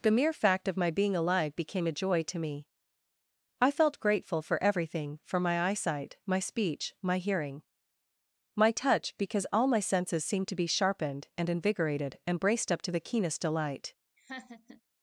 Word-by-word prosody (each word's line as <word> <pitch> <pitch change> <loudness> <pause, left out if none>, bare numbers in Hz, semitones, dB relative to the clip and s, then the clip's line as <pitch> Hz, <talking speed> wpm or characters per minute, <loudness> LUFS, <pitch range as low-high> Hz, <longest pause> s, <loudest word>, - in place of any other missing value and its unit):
The 220 - +5
mere 275 +9 +4
fact 190 -8 +2
of 190 - -1
my 175 -2 +2
being 200 +4 +1
alive 170 -3 +1
became 170 +2 -3
a 165 - +1
joy 170 +2 0
to 170 +2 -5
me; 150 -2 -6 0.9
I 250 - +7
felt 300 0 +2
grateful 205 -6 +1
for 155 - -1
everything 165 -6 -1
for 180 - -2
my 175 0 +1
eyesight, 165 -8 -3
my 190 -1 +1
speech, 190 -3 -3
my 185 0 +1
hearing, 160 -7 -2 0.9
my 215 +1 +6
touch 260 +4 +1
because 200 0 -1
all 230 +5 +4
my 240 -5 +4
senses 180 -5 0
seemed 190 -2 -1
to 195 - -5
be 175 - +1
sharpened 160 -6 0
and 170 0 -1
invigorated 160 -7 -1
and 175 0 -1
braced 205 +2 +2
up 175 - 0
to 180 - -4
the 170 -1 -3
keenest 195 -10 -1
delight. 155 -4 -3
180 Hz, 170 wpm, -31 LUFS, 160-205 Hz, 0.9 s, I